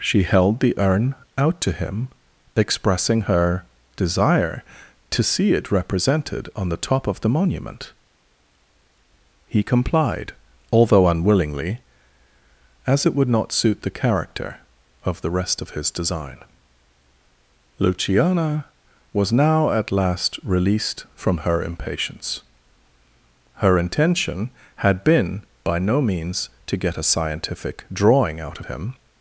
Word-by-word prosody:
She 100 -4 +3
held 95 +6 +3
the 125 -2 +2
urn 100 +7 +2 0.2
out 160 +6 +1
to - - +1
him, 115 +6 -5 0.5
expressing 115 +5 +2
her. 85 -2 +1 0.3
desire 90 -1 +1 0.5
to - - +2
see - - +3
it - - -2
represented 100 - 0
on 95 -4 -3
the 85 - -5
top 135 0 0
of 100 -3 -3
the 110 - +1
monument. 170 +8 -2 1.5
He 105 - +1
complied, 125 +8 0 0.4
although 105 -5 +6
unwillingly, 85 - +1 1.1
as 140 +2 +3
it - - +3
would 135 -2 +2
not 115 -2 +1
suit 110 -3 +2
the - - -5
character - - -2 0.4
of - - -4
the 80 - -3
rest 90 +1 -1
of - - -10
his 75 +1 -2
design. 80 -7 -4 1.4
Luciana 150 - +1 0.5
was 100 0 +1
now 155 +5 +4
at 110 -2 -1
last 95 -2 0
released 95 +4 0
from 90 -3 -1
her 85 +2 0
impatience. 85 +1 -5 1.1
Her 95 -2 +4
intention 115 - 0 0.3
had 100 -2 +2
been 155 - +2 0.2
by 85 - 0
no 105 +11 +1
means 90 - -2 0.2
to - - -2
get - - -3
a - - +3
scientific 80 -1 -1
drawing 100 -4 +3
out 80 -3 -10
him. 115 +11 -8
100 Hz, 125 wpm, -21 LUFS, 90-125 Hz, 1.5 s, although